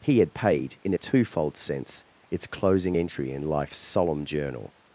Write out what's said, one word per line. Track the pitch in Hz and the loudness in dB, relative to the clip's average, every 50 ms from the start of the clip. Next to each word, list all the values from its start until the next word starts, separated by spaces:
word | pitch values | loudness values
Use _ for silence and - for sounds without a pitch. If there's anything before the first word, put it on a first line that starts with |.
He | - - 139 117 | 2 4 6 6
had | 90 78 _ | 6 4 _
paid, | - - 104 82 69 65 67 - _ | 0 2 2 2 2 0 -6 -10 _
in | _ 98 | _ -2
a | 90 | -2
twofold | - - - - 131 113 - - - 76 73 - | -2 0 2 4 4 4 2 0 -2 -2 -2 -4
sense, | - - - 73 67 62 - - - - _ _ _ _ _ | -6 -6 -6 -6 -6 -6 -8 -10 -10 -12 _ _ _ _ _
its | - 87 - | -6 -6 -6
closing | - - - - 95 95 95 90 92 87 | -8 -6 0 2 4 4 4 2 2 0
entry | 85 85 87 - - 67 65 | 0 0 0 -4 -6 -6 -4
in | 67 69 | -4 -4
life's | 73 78 78 73 71 - - | -2 -2 0 -2 -2 -4 -6
solemn | - - - - 101 90 85 76 73 73 | -8 -8 -2 0 2 2 2 0 -2 -4
journal! | 71 73 76 71 69 64 58 50 50 _ _ _ _ | -4 -4 -4 -4 -4 -6 -8 -12 -16 _ _ _ _